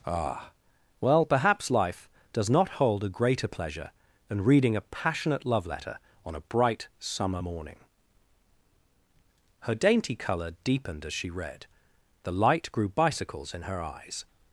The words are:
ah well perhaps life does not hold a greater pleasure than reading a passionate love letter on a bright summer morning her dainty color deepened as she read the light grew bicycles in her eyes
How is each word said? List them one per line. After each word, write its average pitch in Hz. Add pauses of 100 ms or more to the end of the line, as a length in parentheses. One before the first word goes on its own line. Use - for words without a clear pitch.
ah 82 (480)
well 151
perhaps 151
life 98 (240)
does 104
not 170
hold 107
a 101
greater 120
pleasure 78 (380)
than 101
reading 127
a 104
passionate -
love 113
letter - (280)
on 82
a 76
bright 117 (120)
summer 92
morning 85 (1800)
her 113
dainty 208
color 85 (120)
deepened 95
as 78
she -
read 85 (560)
the 92
light 110
grew 107
bicycles -
in 87
her 92
eyes - (280)